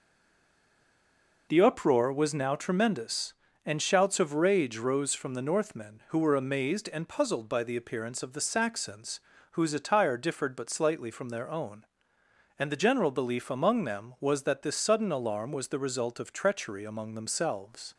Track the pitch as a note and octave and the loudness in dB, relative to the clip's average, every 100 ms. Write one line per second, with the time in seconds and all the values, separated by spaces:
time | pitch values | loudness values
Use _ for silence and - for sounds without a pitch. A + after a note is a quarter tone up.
0 | _ _ _ _ _ _ _ _ _ _ | _ _ _ _ _ _ _ _ _ _
1 | _ _ _ _ _ D#3 A3 B3 D#3+ A#2+ | _ _ _ _ _ 8 8 6 6 6
2 | B2 C#3 D3+ D3 C3+ D3 - F#3 A3+ D3 | 4 2 0 0 -2 -2 0 2 2 0
3 | A2+ - - _ _ _ - D3+ - F#3+ | -4 -6 -6 _ _ _ -4 -2 4 4
4 | G3 - D#3+ D3 F3+ G3+ C3 A2 B2 C3+ | 4 2 0 4 4 4 2 -2 0 0
5 | C#3 - C#3 B2+ C3+ G3 G#3 A2+ G#2+ A2 | -2 -4 -6 -6 0 0 -2 -10 -16 -18
6 | - E3 D#3 C#3 C3 C#3 C3 G3+ - D#3 | -4 2 4 2 2 -2 0 -2 -4 -8
7 | E3 - C#4 C#3+ A2 B2 A#2 A#2+ - A#2 | -6 -2 0 0 -2 -2 0 -4 -4 -6
8 | A2+ B2+ C3 C#3+ - A3+ A3+ A3+ - G#2 | -4 -6 -8 -4 -2 0 0 -2 -8 -10
9 | - - _ - _ - D#3+ D3 - G#3+ | -12 -12 _ -20 _ 0 0 0 2 4
10 | F3 A#2+ D#3+ - C#3+ B2+ A#2 - D#3 D#3+ | 4 2 -2 -2 -4 -4 -8 0 2 2
11 | A#2+ - B2+ A#2 B2+ D#3+ A#2+ G#2+ _ _ | -8 -10 -8 -8 -6 -6 -8 -12 _ _
12 | _ _ _ _ _ _ C#3+ C#3+ G#3 C4+ | _ _ _ _ _ _ -4 2 2 4
13 | D#3+ C#3+ B2 B2 - B2+ F3 A#3+ C#3+ G2+ | 2 0 -2 -2 -4 0 2 2 -2 -6
14 | A2+ - C#3 C#3+ D3 C#3 D#3 - - A3 | -10 -4 -2 0 0 -2 -2 -2 2 2
15 | G#3+ C#3 A#2 G#2 A#2 D3 B2 C#3+ C3+ B2+ | 2 -2 -2 -2 -4 -6 -6 -4 -4 -2
16 | A#2+ - A#2+ - G3 G3+ - G2+ G#2+ A2 | -4 -4 -10 0 0 0 -8 -10 -8 -8
17 | A2 A2 A2 - D#3+ G#2+ G2+ A#2 - | -8 -8 -6 -2 -2 -2 -10 -18 -18